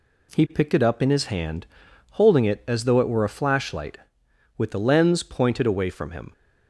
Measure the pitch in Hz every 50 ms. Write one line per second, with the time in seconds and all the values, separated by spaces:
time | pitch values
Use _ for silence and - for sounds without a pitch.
0 | _ _ _ _ _ _ - - 160 - - - 147 - - 156 120 117 117 -
1 | 135 131 143 139 - - 107 90 80 78 80 85 - _ _ - - - - _
2 | _ _ - - 202 220 180 139 113 101 104 - - - 120 117 117 127 123 127
3 | 117 127 117 113 107 104 - - 147 139 135 139 - - - 82 76 - - -
4 | _ _ _ _ _ _ _ _ _ _ _ - 113 - - 98 104 123 143 160
5 | 165 175 175 170 - _ - - 127 123 117 - 131 117 95 95 95 90 - -
6 | 78 71 85 - 52 - _ _ _ _ _ _ _